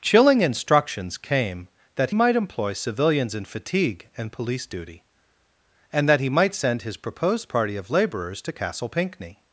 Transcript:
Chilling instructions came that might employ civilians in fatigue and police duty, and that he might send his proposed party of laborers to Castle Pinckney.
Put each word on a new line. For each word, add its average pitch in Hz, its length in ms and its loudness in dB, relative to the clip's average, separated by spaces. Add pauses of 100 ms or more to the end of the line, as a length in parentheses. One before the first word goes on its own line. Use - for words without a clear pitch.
Chilling 254 400 6
instructions 131 760 0
came 95 500 -4 (280)
that 131 160 0
might 233 240 4
employ 117 380 -2
civilians 135 600 0
in 104 120 -6
fatigue 123 720 -4
and 113 160 -8
police 123 340 -6
duty, 82 380 -12 (880)
and 147 160 2
that 147 120 6
he 135 100 0
might 185 240 2
send 120 300 -2
his 110 140 -8
proposed 185 520 -4
party 107 260 -2
of 98 140 -8
laborers 113 540 -2
to 160 80 -6
Castle 98 380 -6
Pinckney. 165 540 -8 (100)